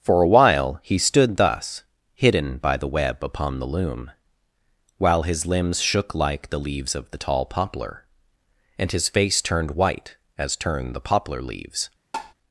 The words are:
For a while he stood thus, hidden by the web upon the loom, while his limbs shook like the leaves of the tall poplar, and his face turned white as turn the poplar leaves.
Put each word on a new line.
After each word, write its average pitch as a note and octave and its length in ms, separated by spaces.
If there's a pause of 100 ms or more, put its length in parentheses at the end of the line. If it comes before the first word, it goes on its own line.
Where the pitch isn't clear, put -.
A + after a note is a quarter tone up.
For F2 220
a E2+ 40
while F2 540
he - 160
stood A#2+ 400
thus, - 460 (320)
hidden D2+ 440
by C2+ 180
the C#2+ 120
web C2+ 340
upon C#2 360
the B1+ 80
loom, C#2 460 (880)
while E2+ 260
his E2 200
limbs F2 360
shook - 340
like D2 360
the D2 100
leaves C#2 340
of C#2 160
the - 80
tall C2+ 300
poplar, C2 580 (720)
and F#2 140
his E2+ 180
face G2+ 320
turned E2 300
white E2+ 480 (200)
as C#2+ 200
turn C#2 360
the - 80
poplar D2+ 400
leaves. G1+ 480 (640)